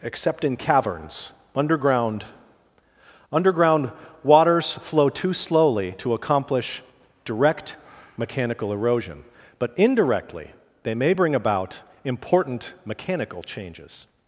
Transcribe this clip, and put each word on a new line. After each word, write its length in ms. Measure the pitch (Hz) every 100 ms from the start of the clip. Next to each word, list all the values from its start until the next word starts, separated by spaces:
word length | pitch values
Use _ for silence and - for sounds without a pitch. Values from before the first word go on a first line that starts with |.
Except 400 | 120 - 170 -
in 140 | 147 123
caverns, 720 | - 139 113 85 78 - - _ _
underground 680 | 131 151 160 139 127 117 107 - - _ _ _ _ _ _ - - _
underground 600 | 151 185 170 165 156 127 - - -
waters 480 | 135 151 165 170 -
flow 380 | - - 156 143
too 220 | - 185
slowly 600 | 175 - 165 156 110 92 92
to 160 | 127
accomplish 640 | 113 - 143 135 131 - - - _ _ _
direct 520 | - 110 147 160 - - - - - -
mechanical 560 | 113 - 120 117 104
erosion, 500 | 104 117 120 95 73 - - - _
but 160 | 120 -
indirectly 760 | 220 247 151 101 - 85 76 - _ _
they 100 | 113
may 180 | 113 139
bring 240 | 185 165
about 460 | 139 107 98 92 - - _
important 680 | 139 123 - 180 156 120 - -
mechanical 580 | 107 110 - 180 107 90
changes. 680 | - - 92 82 71 - - _